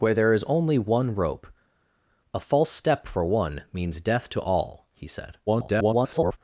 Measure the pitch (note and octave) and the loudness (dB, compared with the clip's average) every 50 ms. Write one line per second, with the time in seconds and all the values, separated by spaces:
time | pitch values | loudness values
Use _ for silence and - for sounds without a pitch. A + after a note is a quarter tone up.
0 | A2 A2 A2 G#2+ A2 A2+ A2 G#2 - - C#3+ E3 E3+ D#3 D3+ B2+ G#2 G#2 A2+ A#2+ | 2 2 2 4 4 4 4 2 2 0 0 0 2 2 2 0 2 2 0 0
1 | C3 B2 G#2+ G2 F2 D#2 C2 - - - - _ _ _ _ _ _ _ _ _ | 0 -2 -2 -2 -2 -2 -2 -6 -12 -20 -20 _ _ _ _ _ _ _ _ _
2 | _ _ _ _ _ _ - F#2+ - - C#3+ C#3+ D#3 - - - - D#3+ C#3+ - | _ _ _ _ _ _ -8 -8 -2 0 2 2 2 2 -2 -2 0 0 0 0
3 | - - - F#2+ E2+ E2+ G#2 A2+ F#2 D2+ D2 C#2 - _ - F#2 F2 F2 D#2+ D#2+ | -2 -6 -2 -2 0 2 2 0 0 -2 -4 -10 -12 _ -6 -4 -4 -4 -4 -4
4 | - G#2+ A2+ A#2+ - - - - - - F#2 E2+ D2 - - - _ _ _ _ | -2 0 0 0 -2 -4 -6 -6 -2 0 0 0 0 -4 -10 -20 _ _ _ _
5 | - D2+ - - - - - _ _ G#2 G#2+ A#2 A#2 - G2+ G#2+ G2 G#2+ A2+ A#2+ | -16 -12 -12 -12 -14 -14 -20 _ _ 0 0 0 0 0 2 2 4 4 4 2
6 | B2+ - - - E3 F3 - - | 0 2 0 0 0 0 -2 -4